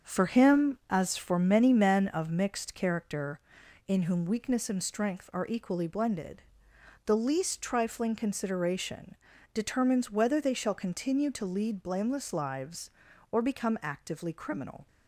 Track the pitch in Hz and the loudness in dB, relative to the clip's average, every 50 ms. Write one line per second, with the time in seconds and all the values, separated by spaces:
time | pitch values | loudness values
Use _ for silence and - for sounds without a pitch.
0 | _ - - - 185 170 - 254 262 277 285 285 294 285 262 - _ - 190 190 | _ -4 2 2 2 4 6 8 8 8 8 6 4 2 -2 -4 _ -2 0 0
1 | 185 180 - - - - 180 175 180 185 202 220 240 262 254 220 202 190 190 196 | 0 0 -4 -8 -2 -2 0 2 4 6 6 6 6 6 6 6 6 6 6 4
2 | 196 - - 165 160 160 165 175 196 196 - - - - - - - 180 170 170 | 2 0 -2 -4 -4 -2 -2 -2 -2 -2 -4 -8 -12 -12 -6 -2 -2 -2 -2 -2
3 | - _ - 147 143 143 147 - _ _ - - - - - - _ - 190 190 | -4 _ -6 -6 -6 -6 -8 -12 _ _ -20 -20 -20 -20 -20 -20 _ -2 0 0
4 | 175 160 180 175 170 170 220 240 - - 247 233 - - 202 185 - - - - | 0 0 0 -2 0 -2 -2 -4 -2 -2 -2 -2 -2 -4 -4 -4 -4 -6 -4 -4
5 | 208 202 180 180 - - - 185 185 - 226 233 - - 190 175 170 165 - 202 | -4 -4 -4 -8 -14 -10 -6 -6 -4 -4 -4 -8 -4 -4 -4 -2 -2 -4 -2 -2
6 | 226 233 208 160 143 - - - - _ _ - _ _ _ - - - - _ | -2 -2 -2 -4 -6 -12 -14 -18 -20 _ _ -20 _ _ _ -20 -20 -20 -20 _
7 | _ - 214 220 226 262 302 349 370 - - - - - - 240 226 226 - - | _ 2 2 2 2 2 0 0 0 -2 -6 -8 -6 -2 0 0 0 0 -2 -4
8 | 233 226 226 - 233 208 196 - - 190 190 180 175 175 185 185 - - - - | -2 -2 -2 -2 -2 -4 -2 -2 -4 -2 -2 0 0 0 0 -2 -4 -8 -10 -12
9 | - - - _ _ - - - - _ _ 220 214 - - 254 254 254 262 254 | -14 -20 -20 _ _ -20 -20 -20 -20 _ _ -6 -4 -2 0 2 2 4 4 2
10 | 247 - 202 214 226 240 285 311 294 269 247 - - 214 185 - - 180 175 - | 0 0 2 2 4 4 2 2 0 0 -2 0 -2 -2 -2 -2 -4 -6 -6 -4
11 | - 269 269 277 294 294 254 - 208 185 180 202 214 226 220 185 _ 175 185 190 | -4 -2 0 0 0 -2 -2 -4 -6 -4 -2 -2 -2 -2 -4 -6 _ -4 -4 -2
12 | 208 240 269 285 - - - 165 147 135 135 135 131 156 170 - - - _ _ | -2 -2 -2 -4 -6 -4 -4 -4 -4 -4 -4 -6 -8 -10 -12 -14 -16 -16 _ _
13 | _ - - - - _ - 226 226 277 269 - - 226 220 - - 151 139 - | _ -20 -20 -20 -12 _ -2 0 0 0 -2 -2 -2 -2 -2 -2 -4 -8 -8 -8
14 | _ - 160 - - 170 156 - - - - 143 127 - - - - _ _ _ | _ -10 -8 -6 -6 -6 -6 -6 -8 -8 -6 -6 -8 -10 -12 -16 -20 _ _ _
15 | _ | _